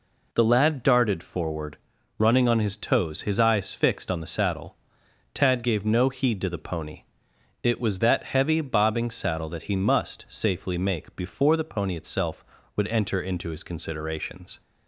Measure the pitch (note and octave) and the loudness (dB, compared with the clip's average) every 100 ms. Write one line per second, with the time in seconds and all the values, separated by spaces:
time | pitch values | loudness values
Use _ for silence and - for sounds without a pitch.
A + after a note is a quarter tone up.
0 | _ _ _ - A2+ A#2+ D3+ C#3+ C3+ B2 | _ _ _ 0 4 4 2 2 2 4
1 | A2+ F2+ - F2+ D#2+ D#2 D2+ - _ _ | 4 -2 -4 -4 -2 -4 -6 -10 _ _
2 | _ _ G#2+ B2+ B2 A2+ G#2+ - - B2 | _ _ 4 4 4 2 0 -2 0 0
3 | E2+ D#2 - G2+ A2+ A2 - - C#3 - | 2 -2 -2 2 2 2 -2 0 0 0
4 | - F2 D#2+ - F#2+ D#2 F2+ _ _ _ | -4 -4 -2 -2 0 -2 -10 _ _ _
5 | _ _ _ - C3+ B2+ A#2+ G#2+ G#2 A2+ | _ _ _ 0 0 2 0 0 2 2
6 | C3 - B2+ G2+ F#2 E2 - E2+ D#2 D2+ | 2 0 -2 0 -2 -4 -4 -4 -4 -10
7 | _ _ _ _ _ _ A#2+ - A#2 F#2+ | _ _ _ _ _ _ -2 0 -2 2
8 | A2+ C3+ - C3+ C#3 D#3+ C#3 G#2+ A2 A2+ | 2 2 0 0 2 0 0 2 2 2
9 | A#2 - F#2 D#2+ D#2+ E2 - G2 G2+ C3+ | -4 -2 -2 -2 -4 -6 -2 0 2 2
10 | - - - - G#2+ F2+ - F2 F#2+ E2+ | -2 -12 -12 -2 -2 0 -2 -2 0 -2
11 | - - F2+ - C#3+ D#3+ D#3 - G2 E2+ | -6 -8 -8 0 2 2 -2 -2 -2 -4
12 | - - E2+ - _ - _ - G2+ A2+ | -4 -2 -2 -4 _ -20 _ -2 0 0
13 | G2+ F#2+ F2 F2+ F2 D#2 - E2 - D#2 | 0 -2 -2 -2 -4 -6 -6 -6 -4 -4
14 | D#2 D#2+ - F2 F#2 - _ _ | -4 -6 -8 -12 -14 -16 _ _